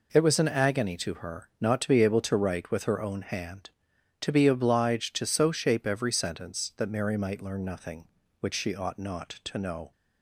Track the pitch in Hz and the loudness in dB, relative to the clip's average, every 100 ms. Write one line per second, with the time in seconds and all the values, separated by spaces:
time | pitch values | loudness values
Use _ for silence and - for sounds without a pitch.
0 | _ 160 160 143 156 135 135 139 101 87 | _ 4 4 2 0 2 2 2 -2 -4
1 | - 87 87 82 - _ 113 131 - 131 | -6 -6 -8 -10 -14 _ 0 0 4 6
2 | 110 113 - 107 101 87 - 104 - 101 | 6 4 2 0 2 -2 -2 -4 -2 -2
3 | 104 98 - 98 85 98 - _ _ _ | -4 -6 -6 -8 -8 -14 -18 _ _ _
4 | _ _ - 147 139 127 120 117 117 117 | _ _ 0 6 6 6 4 4 2 0
5 | - - 120 - 156 160 143 117 107 104 | -4 -6 -4 2 2 2 0 0 0 -2
6 | 123 - 87 80 90 - - _ 104 107 | -2 -2 -4 -8 -10 -8 -10 _ -4 -2
7 | 104 107 98 98 98 98 95 87 - 80 | 0 0 -2 -4 -6 -6 -6 -8 -10 -12
8 | - _ _ _ 98 - 110 92 90 - | -16 _ _ _ -6 -4 -4 -4 -6 -6
9 | 98 85 82 - - 110 95 82 80 _ | -8 -8 -10 -14 -8 -6 -6 -6 -12 _
10 | _ _ | _ _